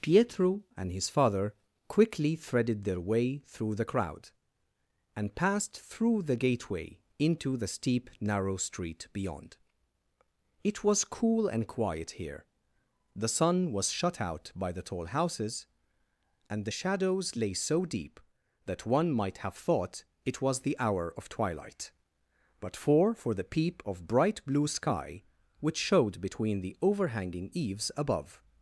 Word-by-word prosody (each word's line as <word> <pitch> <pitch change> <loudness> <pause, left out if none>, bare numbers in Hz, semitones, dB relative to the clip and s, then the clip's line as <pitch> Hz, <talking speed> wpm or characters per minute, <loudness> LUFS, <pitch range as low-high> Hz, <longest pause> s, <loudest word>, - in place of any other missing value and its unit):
Pietro 195 +1 +5
and 95 -2 -5
his 95 -1 0
father 105 -7 +3 0.3
quickly 190 -8 +4
threaded 120 -8 0
their 95 -3 -1
way 115 +8 +1
through 110 -6 -5
the 115 +2 0
crowd, - - -3 0.8
and 105 -1 -5
passed 200 +4 +1
through 230 -2 +1
the 135 -9 0
gateway 125 0 -1 0.2
into 150 -3 +2
the 105 -5 -3
steep 125 +4 -1
narrow 100 -2 0
street 90 -3 -5
beyond. 95 -8 -7 1.1
It 205 +1 -1
was 210 0 +6
cool 225 -3 +2
and 115 -6 -1
quiet 90 -8 -3
here. - - -10 0.7
The 110 +3 -2
sun 170 +10 +4
was 100 -1 +2
shut 175 -6 0
out 85 -6 -6
by 90 0 -3
the 90 +1 -8
tall 85 -3 -7
houses, 115 - -2 0.8
and 105 0 -4
the 110 - -4
shadows 190 - 0
lay 110 -5 -1
so 155 - +2
deep 120 - -7 0.5
that - - -6
one 150 +8 +4
might 100 -7 -1
have - - -6
thought - - 0 0.2
it - - -3
was 135 -1 +2
the 140 +2 -1
hour 100 -8 0
of - - -11
twilight, - - -5 0.7
but - - -9
for 175 +10 +5
for 115 - -2
the 95 -2 -4
peep 170 +2 -1
of 90 -5 -7
bright 135 - +4
blue 145 +2 +2
sky 150 - -2 0.4
which - - 0
showed 95 -5 +4
between 100 +1 -2
the 95 +1 -7
overhanging 110 - 0
eaves 110 - -2
above. - - -2
120 Hz, 145 wpm, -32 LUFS, -, 1.1 s, was